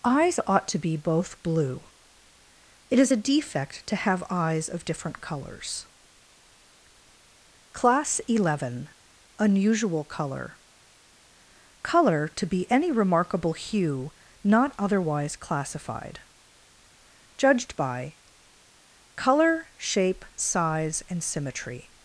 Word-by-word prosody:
Eyes 310 +8 +4
ought 195 0 +3
to 200 - 0
be 160 -3 -2
both 165 +3 -2
blue. 160 -6 -1 1.1
It 250 - +3
is 265 0 +7
a 265 - +5
defect 275 - -1
to 210 - -1
have 185 -2 0
eyes 160 -3 0
of 175 -2 -8
different 165 -1 -6
colours. - - -8 1.9
CLASS 255 +4 +3
eleven. 150 - 0 0.5
Unusual 205 -5 +3
Colour. 145 -2 -7 1.2
Colour 165 - +3
to 205 - -2
be 185 -2 -1
any 300 +7 +4
remarkable 175 -5 +2
hue 160 -7 -3 0.3
not 230 +7 +5
otherwise 160 -8 0
classified. 140 0 -7 1.2
Judged 270 -2 +4
by: 125 +3 -4 1.0
Colour, 325 +5 +4
shape, 185 -2 0
size, 155 -3 0
and 175 -3 -5
symmetry. 130 -4 -6
180 Hz, 100 wpm, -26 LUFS, 155-230 Hz, 1.9 s, is